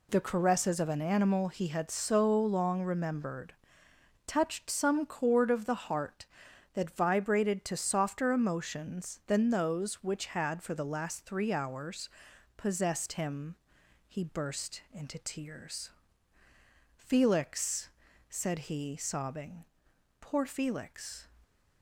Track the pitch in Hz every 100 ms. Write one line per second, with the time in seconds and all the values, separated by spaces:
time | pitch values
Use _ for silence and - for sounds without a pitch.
0 | _ 190 - 180 180 180 196 170 160 151
1 | 156 208 196 190 185 - 175 160 160 -
2 | - 214 214 214 220 190 180 180 180 175
3 | 165 156 139 131 - - _ - - _
4 | _ _ - 294 320 - - - 285 294
5 | 302 - 240 240 240 240 214 233 - 151
6 | 147 _ - - - - _ - 175 -
7 | 175 196 202 208 208 202 - 190 - 196
8 | 196 - - 254 220 170 - 151 156 175
9 | - - - 208 233 220 160 170 208 -
10 | 190 196 - 180 151 165 - 160 143 151
11 | 165 - - 190 220 165 135 131 147 -
12 | - - - - _ - 208 185 180 160
13 | - - 151 143 151 - _ _ _ _
14 | _ 202 165 - 143 139 - - _ 190
15 | 147 165 - - 151 156 160 - - _
16 | _ _ _ _ _ _ _ _ _ _
17 | - 254 247 180 143 - - - - _
18 | _ _ _ - 190 170 - 151 143 143
19 | - 151 135 147 147 175 - _ _ _
20 | _ _ - 294 262 - 269 175 - -
21 | - - - - _ _ _ _